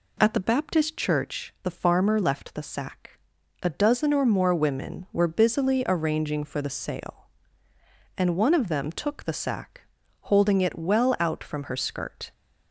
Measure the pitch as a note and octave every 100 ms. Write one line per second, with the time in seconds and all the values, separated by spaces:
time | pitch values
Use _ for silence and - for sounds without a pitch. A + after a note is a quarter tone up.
0 | _ - G#3+ G#3+ - A#3+ - D#4+ D4+ -
1 | - D3 - - - _ F3+ - F3 F3
2 | G3 A3 E3+ C#3 - - - - C3 -
3 | - _ _ _ _ _ F3 - G#3 B3
4 | D4 C#4+ C4 G3 F#3 F3 D3 C3+ - -
5 | F3+ E3+ E3+ E3 A3+ C#4+ C4 C4 - F3+
6 | D#3 D#3 D3+ D3+ D3+ D3 C#3 - - C3
7 | - - _ _ _ _ _ _ _ _
8 | _ - F3+ E3+ A#3+ E4+ F#3+ D3+ C#3+ -
9 | D4 - - D3+ - A2+ - - _ _
10 | _ _ - G3+ G3+ G3 F#3 - E3 G#3+
11 | B3+ - E3+ - - D3 C#3+ C3 - -
12 | - _ - _ _ _ _